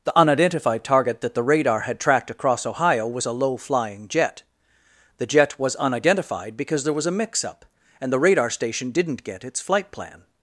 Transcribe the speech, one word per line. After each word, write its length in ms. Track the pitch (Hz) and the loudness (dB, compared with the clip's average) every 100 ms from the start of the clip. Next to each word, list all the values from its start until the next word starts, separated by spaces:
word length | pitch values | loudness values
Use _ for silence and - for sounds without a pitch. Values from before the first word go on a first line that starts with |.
The 160 | - 165 | 2 4
unidentified 680 | 156 143 175 170 127 113 | 4 4 2 2 -2 -2
target 340 | - 135 120 113 | 2 2 2 -2
that 140 | 120 | -4
the 80 | 123 | -2
radar 380 | 120 156 139 110 | 2 2 4 0
had 180 | 104 110 | -2 -2
tracked 320 | - 131 - | 2 2 0
across 340 | 117 139 120 | -4 0 0
Ohio 400 | 120 110 170 123 | -4 -2 0 0
was 200 | 113 123 | -2 -4
a 80 | 123 | -4
low 240 | 120 135 123 | -2 -2 -2
flying 500 | - 131 113 101 104 | -2 -2 -2 -10 -4
jet. 360 | 160 143 - _ _ _ _ _ _ _ _ | 0 0 -4 _ _ _ _ _ _ _ _
The 100 | 117 | 2
jet 320 | 143 143 - | 4 4 2
was 160 | 135 | -4
unidentified 800 | - 135 120 156 196 - 92 101 | 0 -2 2 2 2 -2 -8 -8
because 300 | 110 143 151 | -10 -4 -2
there 80 | 143 | -2
was 140 | 151 160 | -2 -2
a 40 | |
mix 320 | 190 220 - | -4 -4 -6
up 220 | 104 - - _ _ _ | -6 -12 -20 _ _ _
and 120 | 131 | -2
the 60 | 131 | 2
radar 300 | 175 175 120 | 4 4 0
station 420 | - 120 110 127 | -2 -6 -4 -4
didn't 340 | 123 170 123 | -2 -2 -6
get 180 | - 92 | -8 -12
its 160 | 127 - | -10 -10
flight 320 | - 196 196 | -2 -2 -2
plan. 320 | - 85 85 _ _ | -12 -14 -14 _ _